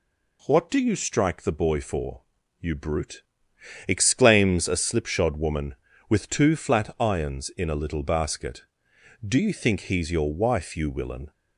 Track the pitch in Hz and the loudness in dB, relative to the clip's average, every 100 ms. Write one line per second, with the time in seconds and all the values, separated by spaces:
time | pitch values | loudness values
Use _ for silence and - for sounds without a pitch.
0 | _ _ _ _ - 147 - 277 247 196 | _ _ _ _ 4 4 4 0 2 0
1 | - - 95 - - 78 82 76 - 73 | 0 2 2 0 -4 0 0 0 -2 -6
2 | 64 - _ _ _ _ 85 76 80 76 | -6 -10 _ _ _ _ -6 -6 -4 -4
3 | 76 - _ _ _ _ - - - - | -6 -14 _ _ _ _ -20 -14 -4 0
4 | - - - 107 98 90 - 87 - 117 | 0 6 6 8 6 2 0 -2 -2 -2
5 | - - 82 76 78 73 71 - _ _ | -2 0 0 0 -2 -2 -6 -12 _ _
6 | _ 104 - - 147 160 - 117 - - | _ 0 0 2 2 2 0 0 0 -2
7 | 113 92 73 67 - - 82 76 76 78 | 0 0 -2 -6 -10 -6 -4 -2 -4 -4
8 | 73 82 78 - 67 - _ _ _ _ | -2 -2 -2 -6 -10 -12 _ _ _ _
9 | - _ 104 127 214 - 127 98 - 95 | -20 _ -2 0 0 0 0 -2 -2 -2
10 | 80 85 76 76 113 113 - 85 76 67 | 0 -2 -2 -2 0 0 -4 -6 -6 -4
11 | 62 64 71 _ _ | -8 -10 -14 _ _